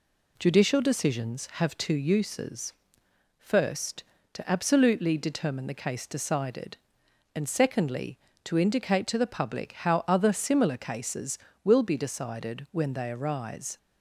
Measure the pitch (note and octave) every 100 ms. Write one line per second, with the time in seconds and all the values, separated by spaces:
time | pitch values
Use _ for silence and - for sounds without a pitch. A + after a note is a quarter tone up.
0 | _ _ _ _ F3+ F3 G3+ C#4 C4+ B3
1 | D#3 A#2 A2+ B2 - - E3 - - D3
2 | C#3 G#3 G3+ - - A#2 - _ _ _
3 | _ _ _ _ - G#3 D3 - - -
4 | _ _ _ - - F3+ - C#4+ B3+ G#3+
5 | E3 D#3 D#3+ - D#3 C3 C3 C#3 C#3+ B2+
6 | - D3 - D3 C3+ - - - _ _
7 | _ _ _ D#3+ D3 - C4 A#3 D3 B2+
8 | B2+ B2+ _ _ - E3 F3+ B3 - G3
9 | - A3+ A#3+ - B2+ B2 - - F3 E3
10 | - F#3 G#3 G3 - C#4+ G3 B2 - A#2
11 | - - C#3 - - _ F#3 B3 A3 D3+
12 | C#3+ - B2 A2+ A2+ A#2+ C#3 F3 D3 C3
13 | A#2+ A#2+ D3 C#3+ A2+ C3+ - - _ _